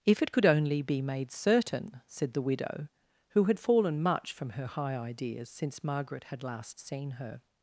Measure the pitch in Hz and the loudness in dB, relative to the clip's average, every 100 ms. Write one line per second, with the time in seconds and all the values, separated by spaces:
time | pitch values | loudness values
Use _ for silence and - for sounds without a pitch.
0 | - 208 311 - 202 151 147 147 139 139 | 4 4 4 6 6 6 4 0 0 -2
1 | 135 135 131 - 202 233 - 127 - 123 | -2 -4 -6 0 4 4 2 -4 -6 -14
2 | _ - 135 139 131 135 - - 151 _ | _ -4 -2 0 0 -2 -2 -6 -10 _
3 | _ _ _ 208 196 214 - 233 196 151 | _ _ _ 2 4 2 4 4 4 2
4 | 175 160 - - 135 120 127 - 143 131 | 0 0 -4 -8 -8 -6 -6 -4 -4 -4
5 | 117 117 123 117 120 - 147 - 151 143 | -6 -6 -6 -6 -10 -6 -6 -4 -4 -4
6 | 135 131 - 127 127 117 107 - - 139 | -4 -10 -10 -8 -8 -8 -10 -16 -10 -8
7 | 143 123 123 117 _ _ | -8 -8 -10 -12 _ _